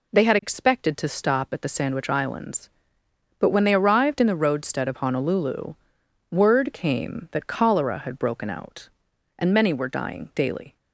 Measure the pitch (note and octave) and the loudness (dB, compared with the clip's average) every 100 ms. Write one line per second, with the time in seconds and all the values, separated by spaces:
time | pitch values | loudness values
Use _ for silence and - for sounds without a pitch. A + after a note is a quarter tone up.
0 | _ G#3 A3+ G#3 - - B3+ B3+ D#3+ D3 | _ 4 4 2 0 0 0 2 -2 -2
1 | D3 - - C3+ C3+ - C#3+ - C#3 C3+ | -6 -4 -2 -2 -2 -6 -6 -2 -2 -2
2 | - C#3 C3+ - - - - _ _ _ | -2 -2 -2 -6 -10 -12 -14 _ _ _
3 | _ _ _ _ G3 G3+ G3+ G3 G3+ A3 | _ _ _ _ 2 4 4 4 4 4
4 | C#4+ C#4+ A#3 E3+ D3+ D3 - - C3 C3 | 2 2 0 2 0 0 -4 -4 -4 -2
5 | C3+ B2+ C#3+ F#3+ D3+ - - - _ _ | -2 -2 0 -2 -2 -6 -10 -14 _ _
6 | _ _ _ E3+ G#3 B3 C#4 - D#3+ A#2+ | _ _ _ 2 4 4 0 -2 -2 -2
7 | - - E3 D#3 - - A3+ G3 C3+ G2 | -4 -10 -8 -8 -8 0 2 4 0 -4
8 | C3+ C3 A#2+ A#2 G#2 F#2 - - - _ | -8 -4 -4 -2 -6 -8 -12 -18 -20 _
9 | _ _ _ - F3+ G#3 G#3+ C3+ C3 C3+ | _ _ _ -2 2 4 2 0 -4 -4
10 | - - - - C3+ - - _ _ | -6 -8 -8 -2 -2 -4 -12 _ _